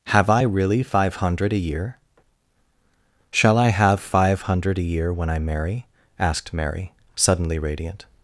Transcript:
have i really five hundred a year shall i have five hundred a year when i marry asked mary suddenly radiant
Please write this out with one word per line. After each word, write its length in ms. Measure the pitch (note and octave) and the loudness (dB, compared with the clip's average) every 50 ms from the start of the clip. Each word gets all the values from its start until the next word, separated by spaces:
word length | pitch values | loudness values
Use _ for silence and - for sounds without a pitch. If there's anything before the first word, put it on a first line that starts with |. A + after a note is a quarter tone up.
| _ | _
have 220 | - - G#2 F#2+ G#2 | 2 2 2 4 4
i 140 | G#2+ A#2+ | 4 4
really 400 | C3 A#2 F#2+ G2 F#2+ F#2+ G#2 B2 | 2 2 2 2 2 2 2 0
five 340 | B2+ - - G2 G2 F#2 - | 0 0 0 2 2 2 0
hundred 360 | - G2 F2+ F2 E2 G2 G#2 | -2 0 0 0 0 0 -2
a 60 | A2 G2+ | 0 -2
year 400 | F2 D#2+ D2 D#2+ F#2 A#2+ B2+ _ _ _ _ _ _ _ _ _ _ _ _ _ _ _ _ _ _ _ _ _ _ _ _ _ _ _ | -2 -2 -4 -4 -6 -8 -10 _ _ _ _ _ _ _ _ _ _ _ _ _ _ _ _ _ _ _ _ _ _ _ _ _ _ _
shall 280 | - - - A2 A2 A#2 | -2 2 4 4 4 4
i 100 | A#2+ A#2+ | 4 2
have 320 | G2 F#2+ G#2+ G2 G2+ G2 | 2 4 4 4 4 2
five 420 | - - - F#2+ F#2+ F#2+ G2 F#2 | -2 0 2 2 4 4 2 0
hundred 360 | - - F#2+ F2+ F2 G2 F#2+ F#2+ | 0 -2 -2 0 0 -2 -2 -2
a 40 | |
year 300 | F2 E2+ E2 E2 E2 F2 | -2 -2 -2 -2 -2 -2
when 180 | F2 E2+ E2+ D#2+ | -2 -2 -2 -2
i 80 | D#2+ D#2+ | -2 -2
marry 480 | D#2 D#2 D#2 D#2 D#2 F2 G#2 B2 - _ _ _ _ _ _ - | -2 -2 -2 -2 -2 -4 -4 -6 -10 _ _ _ _ _ _ -2
asked 340 | F#2 E2+ D2+ - - - | -2 -2 -2 -4 -6 -8
mary 400 | - D#2+ D#2 C#2+ D#2 E2+ F#2 - _ _ _ _ _ | -6 -4 -4 -4 -6 -6 -10 -12 _ _ _ _ _
suddenly 440 | - - - F#2 E2+ E2+ E2 E2 D#2 | -2 2 2 2 2 0 -2 -2 -2
radiant 480 | D2+ D2+ D2+ D#2 E2 E2 F2+ - - _ _ _ | -4 -4 -6 -6 -8 -10 -10 -12 -18 _ _ _